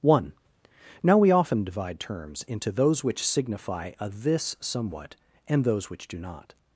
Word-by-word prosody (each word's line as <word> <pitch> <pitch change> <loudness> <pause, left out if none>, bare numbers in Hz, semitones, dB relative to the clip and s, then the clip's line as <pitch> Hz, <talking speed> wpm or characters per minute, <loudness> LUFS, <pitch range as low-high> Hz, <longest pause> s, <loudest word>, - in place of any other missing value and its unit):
One, 150 -3 +4 0.7
Now 190 +4 +8
we 200 -2 +8
often 170 - +4
divide 90 -3 -8
terms 75 -8 -8
into 110 -3 -5
those 140 +7 +2
which 125 -4 -2
signify 100 -9 -1
a 105 - -6
'this 145 +11 -1
somewhat' 100 - -5 0.3
and 145 -2 +2
those 110 -6 -1
which - - -13
do 90 - -11
not. 85 -3 -14
110 Hz, 160 wpm, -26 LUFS, 90-145 Hz, 0.7 s, Now